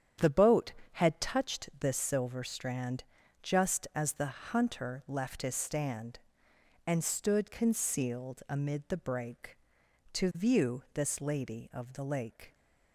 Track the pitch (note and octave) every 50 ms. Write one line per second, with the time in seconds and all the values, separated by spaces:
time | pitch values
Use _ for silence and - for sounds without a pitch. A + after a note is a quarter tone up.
0 | _ _ _ - E3+ D#3+ C#3 - G3+ A3+ A#3 D3+ - - - - - - - -
1 | F3+ E3 - _ - - - C4 C4+ - - - - - - C#3 - C#3 B2+ -
2 | - - C#3+ C3+ B2 B2 B2+ B2+ B2 - - - - B2+ B2 B2+ B2+ B2 B2+ B2+
3 | - _ _ _ _ _ _ _ - - F#3+ F#3 F#3+ F#3 - - - - - D#3
4 | D3+ D3 - - D3 C3+ - - - - - A#3 A#3+ A#3+ - - C3 B2 B2+ C3+
5 | - - C3+ C#3 C3 - - - - C3 - - - - - D3+ D3 C#3 A#2+ A2
6 | A2+ A#2 - - _ _ _ _ _ _ _ _ _ _ _ _ _ - E3+ E3
7 | D#3+ - - - - G#3 G3+ G#3 G#3 - - - A#3 A#3 A3 - - - - D3
8 | C3 B2 A#2+ B2 B2+ C3 B2+ - - - D3 C#3+ C#3+ C#3+ D3 D3 D3 _ F#3+ E3+
9 | _ - B2+ B2 A#2+ A#2 A#2+ _ - - - _ _ _ _ _ _ _ _ _
10 | _ - - - F#3 F#3 - E3+ F#3+ A#3+ C4 A3 C#3 A#2+ A#2+ C3+ - _ _ D3+
11 | D3 - - - C#3+ C#3+ D3+ C#3+ B2+ A#2 A2 A2+ B2 - - B2+ A#2+ B2 C3 -
12 | C#3 C#3 D3 C#3 A#2 A2+ _ - - - _ _ _ _ _ _ _ _